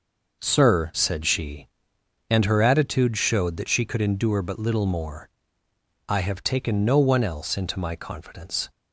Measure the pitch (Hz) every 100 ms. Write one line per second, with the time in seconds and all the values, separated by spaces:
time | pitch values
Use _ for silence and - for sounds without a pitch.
0 | _ _ _ _ - - 135 87 80 -
1 | - 80 78 - 76 71 - _ _ _
2 | _ _ _ 110 101 107 113 143 143 135
3 | 123 110 - 110 87 85 101 - 113 113
4 | 104 98 110 104 90 98 110 113 98 87
5 | 78 73 - _ _ _ _ _ _ _
6 | - 101 90 98 - 127 - 101 104 143
7 | 135 127 107 76 - - 92 95 85 85
8 | - 80 - - 85 - - _ _